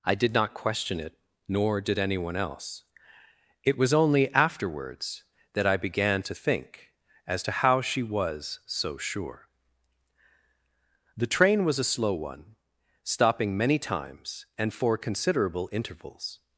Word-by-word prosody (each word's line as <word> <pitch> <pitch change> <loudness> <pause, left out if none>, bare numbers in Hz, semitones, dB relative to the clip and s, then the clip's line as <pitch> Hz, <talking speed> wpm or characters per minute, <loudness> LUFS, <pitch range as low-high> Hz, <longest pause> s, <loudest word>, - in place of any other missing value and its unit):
I 95 - +2
did 115 +3 +1
not 110 -3 +2
question 110 -5 -2
it; 80 +2 -10 0.3
nor 100 +1 +1
did 105 +1 -1
anyone 95 -3 -2
else. 90 -7 -6 0.8
It 135 0 +3
was 130 +3 +4
only 145 -3 +5
afterwards 85 - 0 0.3
that 100 -1 +1
I 95 0 +4
began 100 +1 +1
to - - -5
think - - -4 0.3
as - - -1
to - - -2
how 130 0 +4
she 130 +1 -1
was 105 -10 -4
so - - -2
sure. - - -7 1.7
The 120 +2 -1
train 190 - +5
was 150 -4 +2
a 130 - +4
slow 110 -4 +2
one, 75 +5 -9 0.5
stopping 115 -4 +2
many 130 +8 +3
times - - -7
and 110 0 -1
for 115 -3 +1
considerable 95 - 0
intervals. 110 +2 -7
105 Hz, 140 wpm, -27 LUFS, 95-125 Hz, 1.7 s, only